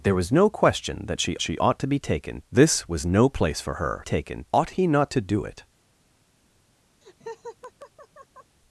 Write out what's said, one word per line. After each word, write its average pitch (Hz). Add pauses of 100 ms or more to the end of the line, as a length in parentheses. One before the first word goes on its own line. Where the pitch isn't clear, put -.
There 98
was 90
no 185
question -
that -
she -
she -
ought 120
to 135
be 143
taken. 64 (100)
This 139
was 80
no 98
place 87
for -
her, 60
taken. - (100)
Ought 151
he 185
not 147
to 131
do 98
it? - (3000)